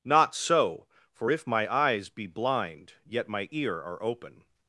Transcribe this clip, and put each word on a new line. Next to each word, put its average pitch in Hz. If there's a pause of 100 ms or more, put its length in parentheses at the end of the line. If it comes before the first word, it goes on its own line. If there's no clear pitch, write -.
Not 147
so, 127 (260)
for 113
if 156
my 110
eyes 120
be 110
blind 95 (120)
yet 113
my 104
ear 135
are 82
open. 110 (240)